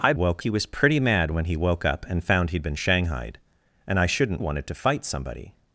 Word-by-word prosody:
I - - +6
woke 85 +1 -1
he 115 - -3
was 105 -1 0
pretty 145 +5 +3
mad 100 - +3
when 80 +1 -2
he 85 -2 -2
woke 85 +1 0
up - - -1
and 85 -2 -3
found 90 -2 +2
he'd 90 -3 -3
been 75 - -5
shanghaied, 85 -7 0 0.5
and 95 - 0
I 90 - +4
shouldn't 90 - 0
wanted 75 -1 -5
to - - -8
fight - - 0
somebody. 65 -4 -7
85 Hz, 230 wpm, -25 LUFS, 80-95 Hz, 0.5 s, I